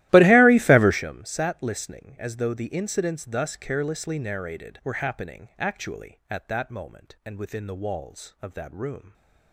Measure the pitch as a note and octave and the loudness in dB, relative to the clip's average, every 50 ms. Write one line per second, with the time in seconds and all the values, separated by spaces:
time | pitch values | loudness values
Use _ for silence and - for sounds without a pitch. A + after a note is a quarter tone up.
0 | _ _ - F3+ F3+ F3+ A3+ B3 B3 A#3+ A#3+ A3+ - - C#3 A#2+ G#2+ G2+ - - | _ _ 8 8 10 10 8 8 8 8 6 6 6 6 6 8 8 6 4 2
1 | - D#2 C2+ B1 - - - - D#3 - - _ - A#2 G2+ - - - - - | -8 -10 -14 -16 -16 -12 -6 -6 -6 -6 -6 _ -8 -8 -8 -8 -12 -14 -16 -18
2 | _ - C3+ - - A#2+ A2+ A#2+ A#2+ A#2 A#2+ A#2 A#2 - - E3+ G3+ G#3 - G#3 | _ -20 -16 -12 -12 -12 -6 -4 -4 -4 -4 -6 -8 -8 -6 -8 -6 -4 -4 -2
3 | F3 E3+ E3 D3+ - A#2 A2+ A#2 D3+ D3+ - _ - - C3+ C#3+ D3 D3+ D#3+ - | -2 -2 -6 -8 -10 -6 -4 -4 -4 -4 -8 _ -8 -6 -4 -4 -2 -4 -6 -8
4 | - E3 D#3+ D3+ B2 G#2 G2+ G2 F2+ E2+ E2 - - - - - _ C#3 C3 - | -8 -8 -6 -6 -6 -6 -6 -6 -8 -8 -10 -12 -14 -16 -20 -12 _ -8 -6 -4
5 | D3+ C3 B2 - G2 E2 B1+ G#1 F#2+ - _ _ - G3 G3+ - - G#2+ C2 G#1 | -6 -6 -6 -8 -12 -12 -12 -18 -20 -20 _ _ -8 -8 -6 -8 -10 -10 -10 -12
6 | G#1+ - - _ _ _ G#2+ F#2+ _ - A2 A#2 B2+ _ B2 G#2 E2+ B1+ G#1+ - | -14 -18 -20 _ _ _ -10 -10 _ -6 -6 -6 -6 _ -12 -14 -14 -14 -18 -20
7 | _ _ - _ _ A2 G#2 G2 G#2 - - G#2+ G#2 G2 F#2+ F#2 G#2 G#2 G2 E2 | _ _ -20 _ _ -16 -12 -12 -10 -10 -10 -10 -10 -10 -10 -8 -6 -6 -6 -8
8 | C#2+ B1 - - - - _ _ - F#2+ _ F2 D#2+ C#2+ D2 F2+ A#2+ C#3+ C3 - | -10 -14 -18 -20 -20 -20 _ _ -16 -14 _ -12 -14 -12 -10 -10 -10 -10 -10 -12
9 | - G2 _ _ _ _ _ _ _ _ | -18 -20 _ _ _ _ _ _ _ _